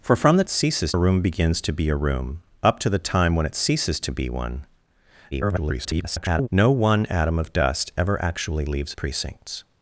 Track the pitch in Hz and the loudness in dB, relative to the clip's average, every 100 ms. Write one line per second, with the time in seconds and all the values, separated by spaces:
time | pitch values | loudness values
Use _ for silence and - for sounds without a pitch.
0 | - 117 - 180 196 - 147 - 80 90 | 2 4 6 4 2 0 0 0 0 2
1 | 90 95 90 76 82 82 - 76 78 73 | 4 4 2 2 2 2 -2 0 0 2
2 | 73 67 64 80 _ _ 107 - 113 95 | 0 -2 -4 -10 _ _ 0 2 -2 -2
3 | - 92 85 82 78 - - 156 - 78 | 0 2 4 2 0 -2 -2 -2 -2 -4
4 | - 69 64 62 60 65 - _ _ _ | -4 -4 -4 -4 -6 -8 -12 _ _ _
5 | _ - - 69 101 85 78 80 - 80 | _ -20 -8 -4 -2 -2 -2 -4 -2 -4
6 | - - - 82 127 95 113 135 107 107 | -4 -6 -2 0 2 4 4 4 2 2
7 | 107 90 80 82 80 87 67 67 - - | 0 0 0 0 -2 0 0 0 -6 -2
8 | 90 101 85 - - 78 73 71 71 - | -2 0 -2 -4 -4 -4 -2 -4 -4 -6
9 | 71 67 69 65 - - _ _ | -6 -6 -8 -12 -16 -16 _ _